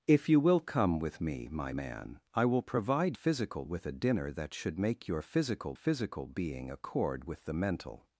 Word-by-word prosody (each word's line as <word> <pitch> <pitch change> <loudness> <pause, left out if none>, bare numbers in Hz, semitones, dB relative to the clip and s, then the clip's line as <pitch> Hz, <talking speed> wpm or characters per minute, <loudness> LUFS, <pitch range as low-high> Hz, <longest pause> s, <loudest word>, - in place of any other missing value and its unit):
If 150 -2 +7
you 155 -2 +9
will 175 +4 +7
come 95 - +2
with 80 +2 -5
me, 70 -7 -3
my 75 -4 -4
man, 65 -2 -7
I 115 - +4
will 125 0 +4
provide 135 - +1
physical 125 - -1
with 85 +5 -7
a 75 - -3
dinner 75 - 0
that - - -7
should - - -4
make 110 +4 -1
your 85 -5 -1
physical 140 - -1
physical 125 - -2
being 65 -2 -5
accord 65 -2 -3
with - - -9
the 80 - -5
mental." 90 +1 -3
95 Hz, 190 wpm, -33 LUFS, -, -, you